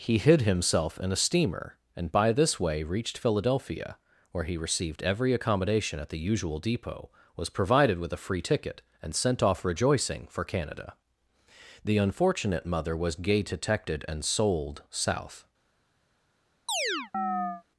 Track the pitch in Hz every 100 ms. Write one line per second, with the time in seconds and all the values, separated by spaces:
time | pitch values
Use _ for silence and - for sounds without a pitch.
0 | - 110 135 165 104 90 - 90 80 -
1 | 92 95 - 175 131 - - - _ -
2 | 85 104 113 113 160 - 85 78 78 98
3 | 113 - 120 104 110 131 - 87 - -
4 | _ _ _ 90 80 85 82 - 82 -
5 | 87 101 127 120 - 101 95 107 - 76
6 | 85 82 85 110 87 76 113 120 - -
7 | - _ _ - - - 95 131 135 87
8 | 85 85 - 92 - 147 - - _ _
9 | 82 - 123 123 107 95 92 80 127 143
10 | - 69 - - - 98 85 - - -
11 | _ _ _ _ _ - - - 101 107
12 | 98 - 185 180 110 85 85 82 80 80
13 | 85 80 90 104 95 90 - 107 - 78
14 | - 78 - - 107 85 71 73 - -
15 | - 87 90 - _ _ _ _ _ _
16 | _ _ _ _ _ _ - 719 523 339
17 | - 762 740 719 719 698 _